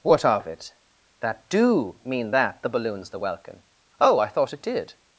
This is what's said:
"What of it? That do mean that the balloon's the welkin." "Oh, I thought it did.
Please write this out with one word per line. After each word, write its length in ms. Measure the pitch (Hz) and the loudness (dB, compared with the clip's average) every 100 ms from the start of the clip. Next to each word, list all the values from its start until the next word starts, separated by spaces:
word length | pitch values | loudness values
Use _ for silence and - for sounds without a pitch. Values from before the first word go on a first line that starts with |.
"What 240 | - 151 | 4 4
of 220 | 135 104 82 | 4 2 -2
it? 260 | 80 - _ _ _ _ _ | -14 -16 _ _ _ _ _
That 280 | 113 110 _ | -6 -6 _
do 500 | 190 240 202 101 - | 2 4 2 -2 -10
mean 300 | 123 131 110 | -6 -6 0
that 320 | 131 110 - | 0 0 -2
the 60 | 127 | -4
balloon's 420 | 120 113 101 90 | -2 -4 -6 -10
the 80 | 98 | -8
welkin." 460 | 98 85 - 92 _ _ _ _ | -6 -6 -12 -20 _ _ _ _
"Oh, 220 | 262 185 | 4 4
I 80 | 104 | 0
thought 260 | - 135 | 0 -2
it 80 | 143 | -4
did. 340 | - 247 - - _ | -6 -6 -8 -16 _